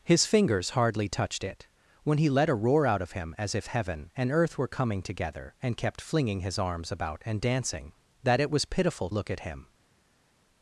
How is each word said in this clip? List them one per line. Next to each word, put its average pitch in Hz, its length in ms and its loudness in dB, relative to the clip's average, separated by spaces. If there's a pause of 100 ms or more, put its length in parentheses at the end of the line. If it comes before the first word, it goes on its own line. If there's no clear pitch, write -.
His 170 220 4
fingers 127 460 2
hardly 110 360 2
touched - 360 -2
it, - 240 -10 (360)
when 151 140 2
he 156 120 4
let 139 200 4
a 143 60 4
roar 127 320 4
out 101 140 2
of 90 100 -6
him 80 260 -6
as 104 160 -4
if 104 140 -2
heaven 85 500 -4
and 127 140 0
earth 160 260 2
were 131 100 -2
coming 110 340 -2
together, 80 600 -8
and 120 160 -2
kept - 240 -2
flinging 117 380 0
his 92 180 -4
arms 87 340 -4
about 80 340 -6
and 110 140 -4
dancing, 120 540 -2 (300)
that 123 160 4
it 147 120 2
was 147 140 2
pitiful 165 440 -2
look 98 220 -4
at 92 100 -4
him. 71 280 -12 (920)